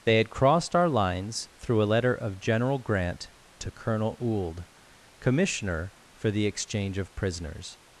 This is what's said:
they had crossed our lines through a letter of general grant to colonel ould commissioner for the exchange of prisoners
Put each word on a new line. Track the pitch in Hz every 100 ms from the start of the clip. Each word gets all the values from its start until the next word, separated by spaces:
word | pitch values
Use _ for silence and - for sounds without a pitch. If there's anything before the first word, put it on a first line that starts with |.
they | - 110
had | 110
crossed | - 135 165 -
our | 175 175
lines | 123 92 90 101 117 - -
through | - 113
a |
letter | 104 110 123
of | - 117 95
general | - 113 127 139
grant | 117 101 87 82 - - - -
to | -
colonel | - - 110 110 82
ould | 120 107 87 85 85 - - - - -
commissioner | 127 135 190 - 101 82 90 - -
for | - 113
the | 104
exchange | 104 - - 107 98 95
of | 92
prisoners | - 98 87 80 - - - - -